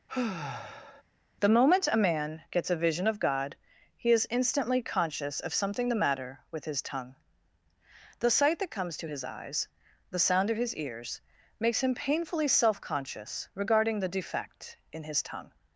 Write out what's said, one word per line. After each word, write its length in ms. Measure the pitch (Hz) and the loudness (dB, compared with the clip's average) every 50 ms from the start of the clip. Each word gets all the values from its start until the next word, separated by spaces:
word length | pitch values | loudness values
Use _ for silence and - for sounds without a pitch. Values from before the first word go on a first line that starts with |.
| _ _ - 254 247 220 185 165 151 139 131 113 - - - - - - - - _ _ _ _ _ _ _ _ | _ _ -4 -2 -2 -2 -2 -4 -6 -6 -8 -8 -10 -12 -16 -16 -18 -20 -20 -20 _ _ _ _ _ _ _ _
The 60 | - | 4
moment 400 | 208 220 233 254 285 349 392 381 - | 4 6 6 8 6 6 6 4 2
a 60 | - | 2
man 480 | 220 208 180 165 156 151 151 156 160 - _ | 4 4 4 2 2 -2 -4 -6 -8 -12 _
gets 180 | - 180 170 - | 0 0 2 2
a 60 | 180 | 0
vision 320 | 160 165 165 156 165 185 | 4 4 2 2 4 0
of 100 | 214 214 | 0 0
God 380 | 214 175 147 135 135 135 143 - _ _ _ _ - _ _ _ | 2 0 2 2 0 -2 -4 -6 _ _ _ _ -20 _ _ _
he 160 | _ - 240 | _ 4 4
is 160 | 233 220 - - | 4 4 4 0
instantly 540 | 240 247 254 - - 285 226 220 254 254 | 0 0 0 2 0 0 0 2 0 0
conscious 560 | 240 - - 202 175 160 - - 147 143 139 - | 0 0 0 0 0 0 -2 -4 -4 -4 -4 -4
of 160 | - 165 - | -6 -4 -2
something 340 | - 202 196 202 - 247 247 | 0 -2 0 0 -2 0 0
the 60 | 233 | 2
matter 460 | 214 170 143 139 131 131 127 135 - _ _ | 2 2 2 2 0 -4 -10 -10 -14 _ _
with 140 | - 156 - | -8 -6 -4
his 180 | 160 147 - | -4 -6 -4
tongue. 320 | - - - 135 123 127 135 _ _ _ _ _ _ _ _ _ _ _ _ _ _ _ - - - - - _ | -6 -6 -6 -6 -6 -8 -14 _ _ _ _ _ _ _ _ _ _ _ _ _ _ _ -20 -20 -20 -20 -8 _
The 140 | - 240 | 0 2
sight 260 | - - 285 294 330 - | 4 4 4 4 2 0
that 140 | 392 - | -4 -4
comes 260 | - 208 180 175 160 - | -2 -4 -4 -4 -4 -6
to 100 | - | -6
his 160 | 151 151 135 | -6 -6 -6
eyes, 460 | 131 - 110 - - 113 151 - - _ _ _ _ - _ _ _ _ | -6 -8 -8 -10 -10 -6 -6 -6 -6 _ _ _ _ -20 _ _ _ _
the 80 | 180 180 | -2 -2
sound 300 | - - 180 185 196 208 | 0 2 2 2 2 2
of 80 | 220 | 0
his 180 | 214 247 233 - | 0 -2 -2 -2
ears 460 | - 151 131 117 117 120 - - - _ _ _ _ _ _ _ _ | -6 -6 -6 -6 -8 -10 -10 -12 -12 _ _ _ _ _ _ _ _
makes 240 | 220 233 226 - | 0 0 0 2
him 100 | 269 262 | 0 0
painfully 560 | 247 - - 269 294 330 339 - - 311 302 277 | 0 0 0 0 0 0 0 -2 -2 0 0 2
self 320 | - - 247 220 202 - | 2 4 4 2 2 0
conscious 680 | - - 165 143 135 - - 110 104 - - - - - | -4 -4 -4 -4 -4 -4 -10 -10 -10 -10 -10 -10 -12 -10
regarding 460 | _ 190 196 202 226 214 220 226 220 208 | _ -6 0 2 4 4 4 2 0 0
the 100 | 190 180 | -2 -2
defect 680 | 170 190 - - - 135 104 - _ _ - - - _ _ _ | -2 -4 -4 -2 -4 -6 -6 -6 _ _ -18 -18 -18 _ _ _
in 100 | - 160 | -10 -10
his 180 | 151 156 - - | -8 -4 -4 -4
tongue. 300 | - - - 95 78 71 _ _ _ _ _ | -4 -4 -10 -10 -10 -12 _ _ _ _ _